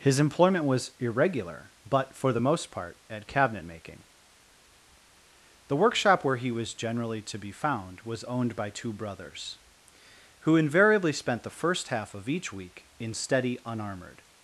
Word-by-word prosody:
His 140 Hz, -1 st, +4 dB
employment 170 Hz, +3 st, +5 dB
was 130 Hz, -1 st, 0 dB
irregular, 120 Hz, -3 st, -1 dB
but 135 Hz, 0 st, 0 dB
for 130 Hz, -1 st, +1 dB
the 115 Hz, -, -1 dB
most 150 Hz, +7 st, +1 dB
part 85 Hz, -2 st, -10 dB
at 105 Hz, -1 st, -12 dB
cabinet 115 Hz, -, +1 dB
making. 85 Hz, -1 st, -17 dB, 1.6 s
The 140 Hz, -, 0 dB
workshop 205 Hz, -4 st, +5 dB
where 135 Hz, -2 st, +2 dB
he 125 Hz, +1 st, -3 dB
was 115 Hz, -2 st, -4 dB
generally 115 Hz, -1 st, -4 dB
to 110 Hz, +1 st, -9 dB
be 100 Hz, 0 st, -12 dB
found 100 Hz, -10 st, -4 dB
was 115 Hz, 0 st, -8 dB
owned 125 Hz, -2 st, -3 dB
by 105 Hz, -3 st, -5 dB
two 110 Hz, +2 st, -8 dB
brothers, 100 Hz, -2 st, -10 dB, 0.8 s
who 160 Hz, +1 st, +5 dB
invariably 175 Hz, +3 st, +6 dB
spent 125 Hz, -5 st, -3 dB
the -, -, -10 dB
first 180 Hz, +3 st, -1 dB
half 105 Hz, -1 st, -5 dB
of 100 Hz, +5 st, -9 dB
each 170 Hz, +4 st, -3 dB
week 95 Hz, -2 st, -15 dB
in 115 Hz, -1 st, -7 dB
steady 125 Hz, +2 st, 0 dB
unarmored. 105 Hz, -5 st, -10 dB
120 Hz, 160 wpm, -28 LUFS, 105-145 Hz, 1.6 s, invariably